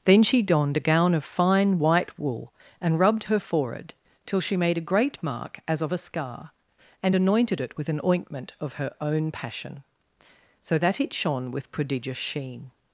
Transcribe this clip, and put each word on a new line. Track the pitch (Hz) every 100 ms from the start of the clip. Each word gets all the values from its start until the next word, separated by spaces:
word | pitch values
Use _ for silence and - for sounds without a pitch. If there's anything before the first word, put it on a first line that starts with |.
Then | - 202
she | 220 254
donned | 196 156 143 143
a |
gown | 160 160 180
of | 165
fine | - - 180 190 202 185
white | 156 170 - -
wool | 147 120 120 _ - _
and | 170 160
rubbed | 190 220
her | - 214
forehead, | - 165 127 - 170 _ _ _
till | - 190
she | - 185
made | 170 170
a |
great | 160 190 277 -
mark | 156 120 123 - -
as | 156
of | 156
a | 175
scar | - 165 131 - 160 _ _ _ _ _
and | 190
anointed | 185 185 214 240 185
it | - -
with | 151
an | 151
ointment | 180 180 - 139 131 _
of | 147
her | - 135 -
own | 151 156 156
passion, | - 117 - 135 139 _ _ _ _ _ _ _ _
so | - 160
that | 175 196
it | 277
shone | - 165 131 127
with | 127 -
prodigious | - 139 135 127 127
sheen. | - 151 131 120 127 _ _